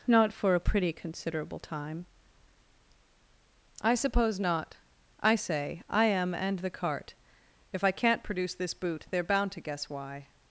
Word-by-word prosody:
"Not 225 -3 +7
for 195 -4 +3
a - - +4
pretty 180 -2 +1
considerable 160 -1 -6
time." 155 +2 -7 1.8
"I 230 +2 +5
suppose 230 -5 +2
not. 170 -5 -1 0.4
I 220 +1 +6
say, 165 -5 -3
I 220 +2 +5
am 185 -4 +2
and 190 +2 -1
the 185 +1 -3
cart. - - -4 0.6
If 190 -2 -5
I 195 - +6
can't 230 +4 +3
produce 185 -3 -3
this 180 -1 -3
boot, 170 -4 -4
they're 180 -1 +1
bound 200 +2 +2
to 175 - -10
guess 150 -1 -6
why." 140 0 -9
180 Hz, 155 wpm, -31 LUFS, 160-205 Hz, 1.8 s, Not